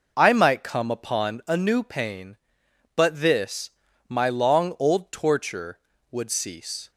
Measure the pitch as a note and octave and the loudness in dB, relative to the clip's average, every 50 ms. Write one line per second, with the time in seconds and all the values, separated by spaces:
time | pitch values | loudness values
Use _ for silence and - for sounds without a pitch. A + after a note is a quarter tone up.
0 | _ _ _ C3+ D#3 G3+ A#3+ A#3 F3+ D3 C3+ - - - - B2+ A#2 A#2 A#2 - | _ _ _ 4 4 6 6 6 4 4 4 0 -6 -6 -4 -4 -2 -4 -6 -8
1 | - - B2 A2 G#2+ G#2 G#2+ A#2+ _ - E3 F3 F#3 G3+ A#3 B3 A#3+ _ - C#3 | -4 -4 -2 -2 -2 -2 -6 -8 _ -4 -4 -2 0 0 0 -2 -4 _ -6 -6
2 | A#2 G#2+ G2+ F#2 F#2 F#2+ G#2 _ _ _ _ _ _ _ _ _ _ _ _ - | -6 -6 -8 -12 -14 -18 -20 _ _ _ _ _ _ _ _ _ _ _ _ 2
3 | E3 E3+ D#3 D3 D3+ E3 C#3+ A2 F#2+ - - - - - _ _ _ _ _ _ | 2 2 2 0 2 2 2 2 0 -4 -8 -12 -12 -12 _ _ _ _ _ _
4 | _ _ B2 B2 B2 B2+ B2 A#2+ A#2+ B2+ C#3+ D#3+ F3 F3+ F3 _ C#3 D3 E3+ F#3+ | _ _ -2 0 0 0 0 2 2 4 4 4 2 0 -4 _ 2 2 2 2
5 | F3+ _ - - - D#3 D3+ C#3 - - - F#2 E2+ E2+ F2+ _ _ _ _ _ | -2 _ -10 -2 0 0 0 0 -2 -8 -10 -10 -10 -12 -16 _ _ _ _ _
6 | _ _ - A#2+ A#2 G#2+ - - - G2+ F2 E2 - - - - - _ _ | _ _ -8 -8 -6 -6 -6 -6 -6 -8 -12 -14 -12 -12 -12 -12 -14 _ _